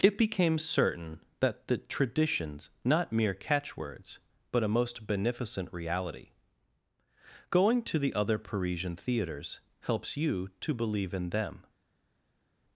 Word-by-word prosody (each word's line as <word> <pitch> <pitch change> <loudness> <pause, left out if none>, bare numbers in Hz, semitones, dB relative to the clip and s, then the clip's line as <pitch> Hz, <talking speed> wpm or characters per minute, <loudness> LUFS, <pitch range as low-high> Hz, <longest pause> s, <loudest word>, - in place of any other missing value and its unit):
It 200 +1 +7
became 190 -8 +4
certain 85 - +1 0.2
that - - +1
the - - +3
"traditions" 100 - 0
not 155 +3 +3
mere 110 -4 +3
catchwords, 145 -1 -3 0.3
but 120 -2 +3
a - - +2
most 120 +1 0
beneficent 105 -2 -1
reality. 85 +1 -4 1.2
Going 215 +7 +5
to 160 - 0
the 140 -1 +1
other 105 +1 +2
Parisian 90 -3 -2
theaters 85 - -3 0.2
helps - - -2
you 100 - 0
to 155 - 0
believe 105 -6 -1
in 90 -2 -2
them. 110 0 -2
110 Hz, 120 wpm, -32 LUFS, 90-145 Hz, 1.2 s, It